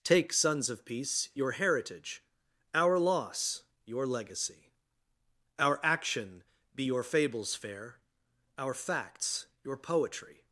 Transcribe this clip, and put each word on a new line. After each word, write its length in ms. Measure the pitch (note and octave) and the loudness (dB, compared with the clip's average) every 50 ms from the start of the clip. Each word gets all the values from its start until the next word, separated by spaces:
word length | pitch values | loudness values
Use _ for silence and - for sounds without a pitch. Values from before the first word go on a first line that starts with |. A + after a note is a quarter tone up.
| _ | _
Take, 300 | - E3+ F3+ D#3+ - - | 8 6 6 6 4 0
sons 380 | - - D#3 D3+ C#3+ A#2+ A#2+ | 2 2 2 2 2 -2 -4
of 120 | A#2+ - _ | -4 -6 _
peace, 460 | - A#2 A#2+ C#3 C3+ - - - - _ | -8 -6 -6 -4 -2 -2 -4 -4 -4 _
your 160 | C#3 C3 C3 | -2 -2 -2
heritage 720 | - - G3 F#3+ D#3+ B2 G#2+ - F2+ E2 - - - - _ _ _ _ _ _ _ _ _ _ - | 0 0 2 2 2 2 0 -6 -12 -12 -12 -12 -14 -14 _ _ _ _ _ _ _ _ _ _ 2
Our 240 | D#3 E3+ F3 F#3 | 4 4 4 4
loss, 680 | F3+ E3+ F3+ F#3+ D#3+ A#2 F#2 - - - - - - _ _ _ _ _ | 4 4 4 2 2 -2 -4 -6 -4 -4 -4 -4 -8 _ _ _ _ _
your 220 | A2 A2+ B2+ C3+ | -6 -4 -2 0
legacy; 640 | C3 B2 A#2+ G#2+ G2 F#2 - - - - - _ _ _ _ _ _ _ _ _ _ _ _ _ _ _ _ _ _ _ - | 0 -2 -2 -4 -6 -6 -6 -6 -6 -8 -14 _ _ _ _ _ _ _ _ _ _ _ _ _ _ _ _ _ _ _ 2
Our 200 | C3+ C#3+ C#3+ - - | 2 2 4 4 2
action 600 | D#3 D#3+ D#3+ - - - B2+ G#2+ F#2+ F#2 F2+ _ _ _ _ _ _ _ | 2 2 2 0 -4 -4 -4 -4 -8 -14 -18 _ _ _ _ _ _ _
be 120 | C3+ | -2
your 200 | C3+ C3 B2+ B2 | 0 0 0 0
fables 540 | A#2+ - - D#3 D3+ C3+ A#2+ A2+ G2+ - - | 0 2 2 2 2 2 0 -4 -4 -6 -8
fair, 420 | - - G#2+ G2+ G2 A2 B2 - _ _ _ _ _ _ _ _ _ _ _ _ | -8 -8 -10 -10 -10 -12 -16 -18 _ _ _ _ _ _ _ _ _ _ _ _
Our 180 | - C3+ C3+ B2+ | -6 -4 -4 -4
facts, 720 | - - - F3+ C#3+ G2+ F2+ - - - - - - - _ _ _ _ | -4 -2 -2 -2 -2 -2 -6 -8 -6 -6 -4 -4 -6 -8 _ _ _ _
your 120 | C3+ C3+ | -8 -8
poetry. 680 | C3 - - E3+ E3 C3+ - - - - - - - _ _ | -8 -4 0 2 2 2 2 -2 -10 -12 -14 -20 -20 _ _